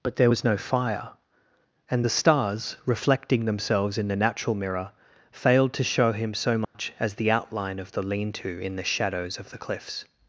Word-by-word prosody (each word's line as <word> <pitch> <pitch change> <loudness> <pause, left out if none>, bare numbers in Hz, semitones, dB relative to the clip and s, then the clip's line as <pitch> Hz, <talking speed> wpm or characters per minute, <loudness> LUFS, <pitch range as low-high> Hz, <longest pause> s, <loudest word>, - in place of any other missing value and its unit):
But 125 - -3
there 120 -2 +6
was 120 -1 +4
no 110 -4 +3
fire, 125 0 -2 0.8
and 120 -1 +1
the 120 - +2
stars, 115 -5 +3
reflecting 130 0 +2
themselves 100 -1 0
in 105 -2 -1
the 100 - 0
natural 115 +1 +1
mirror, 95 -1 -4 0.4
failed 130 +1 +4
to 130 - -1
show 120 -1 +4
him 110 0 -4
so 115 +2 +1
much 105 -1 -5
as 105 -3 -1
the 110 0 +2
outline 100 -4 -1
of 95 0 -11
the - - -2
lean 100 +2 -3
to 90 -5 -7
in 95 +1 -5
the 95 - -5
shadows 90 -2 -1
of - - -14
the - - -12
cliffs. - - -7
110 Hz, 190 wpm, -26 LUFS, 100-120 Hz, 0.8 s, there